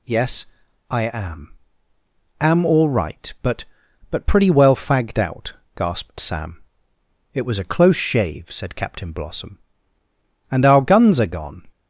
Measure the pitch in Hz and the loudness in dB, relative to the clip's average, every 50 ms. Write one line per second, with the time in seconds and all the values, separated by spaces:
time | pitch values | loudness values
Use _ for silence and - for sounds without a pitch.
0 | _ - 117 110 127 131 - - - - _ _ _ _ _ _ _ _ - 120 | _ -2 0 0 0 0 -2 -4 -6 -10 _ _ _ _ _ _ _ _ -4 -4
1 | 110 113 117 113 98 87 80 73 73 - - _ _ _ _ _ _ _ _ _ | -4 -4 -6 -8 -8 -8 -10 -12 -16 -20 -20 _ _ _ _ _ _ _ _ _
2 | _ _ _ _ _ _ _ _ 156 156 165 170 175 165 160 156 160 151 131 110 | _ _ _ _ _ _ _ _ 0 0 2 2 2 2 2 2 2 2 0 -2
3 | 82 73 - _ - - - _ - 127 113 - - - _ _ _ _ _ _ | -4 -4 -10 _ -18 -18 -16 _ -4 -4 -4 -4 -10 -20 _ _ _ _ _ _
4 | - _ - - _ - - 202 196 190 165 139 139 135 131 - - - 143 131 | -10 _ -6 -4 _ 2 2 4 4 4 6 6 6 6 4 2 0 -2 -2 -2
5 | 120 107 - - 98 85 - - _ - - _ _ _ _ - 92 87 85 - | -2 -4 -4 -4 -4 -4 -6 -12 _ -18 -18 _ _ _ _ -6 -6 -4 -4 -6
6 | - _ _ - - - - 78 78 82 82 - - _ _ _ _ _ _ _ | -10 _ _ -6 -4 -4 -4 -6 -8 -10 -14 -18 -20 _ _ _ _ _ _ _
7 | _ _ _ _ _ _ _ 135 120 123 113 95 95 - - - 175 185 175 - | _ _ _ _ _ _ _ -6 -4 -2 -4 -4 -4 -4 2 4 4 4 4 2
8 | - - - 120 98 82 76 - 82 - - - - 87 - - 101 - - - | 0 0 0 0 -2 -2 -6 -12 -14 -12 -10 -10 -10 -10 -8 -8 -8 -8 -8 -12
9 | 101 85 80 80 76 80 - - - 90 98 _ _ _ _ _ _ _ _ _ | -12 -10 -8 -10 -10 -8 -8 -10 -10 -12 -20 _ _ _ _ _ _ _ _ _
10 | _ _ _ _ _ _ _ _ _ _ 135 131 127 139 139 139 131 - 185 220 | _ _ _ _ _ _ _ _ _ _ -2 2 4 6 6 4 6 6 6 6
11 | 240 220 180 127 110 87 82 82 78 73 71 78 - - _ _ _ | 6 6 6 4 0 -2 -2 -10 -10 -12 -14 -18 -20 -20 _ _ _